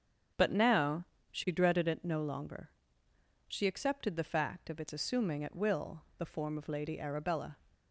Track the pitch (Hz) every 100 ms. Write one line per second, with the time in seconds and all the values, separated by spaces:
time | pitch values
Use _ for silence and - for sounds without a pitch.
0 | _ _ _ - 180 196 233 196 147 156
1 | 175 _ _ - - 165 180 175 165 160
2 | 175 156 151 135 151 - - _ _ _
3 | _ _ _ _ _ - 196 - 277 277
4 | 208 165 160 160 139 - - 160 156 151
5 | - 247 202 147 151 - 214 156 - 156
6 | - _ 165 - 151 151 147 147 151 156
7 | 147 147 156 156 135 143 _ _ _